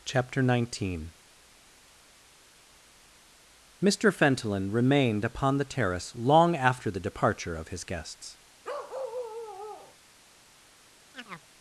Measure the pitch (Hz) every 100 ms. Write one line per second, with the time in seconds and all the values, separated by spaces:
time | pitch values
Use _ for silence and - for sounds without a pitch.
0 | - 131 127 139 127 123 117 - 98 87
1 | 80 - - - - - - - - -
2 | - - - - - - - - - -
3 | - - - - - - - - 190 196
4 | 220 - 151 127 110 101 95 113 127 143
5 | 127 104 117 - 139 139 139 - 101 90
6 | - 120 117 156 170 160 127 127 113 95
7 | 95 - 123 98 87 82 80 90 - 85
8 | - - - - - - - 554 427 523
9 | 508 480 466 440 440 381 427 349 - -
10 | - - - - - - - - - -
11 | - 262 220 170 - -